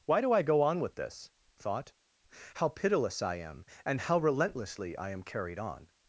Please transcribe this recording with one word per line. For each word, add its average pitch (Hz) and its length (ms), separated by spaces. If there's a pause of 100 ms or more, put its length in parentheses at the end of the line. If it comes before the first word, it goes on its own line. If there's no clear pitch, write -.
"Why 165 140
do 254 140
I 208 80
go 147 220
on 165 160
with 123 180
this?" - 360 (260)
thought; 110 380 (600)
"how 160 140
pitiless 160 540
I 90 140
am, 80 280 (200)
and 135 160
how 170 180
relentlessly 131 800
I 98 140
am 95 120
carried 90 360
on. 80 320 (180)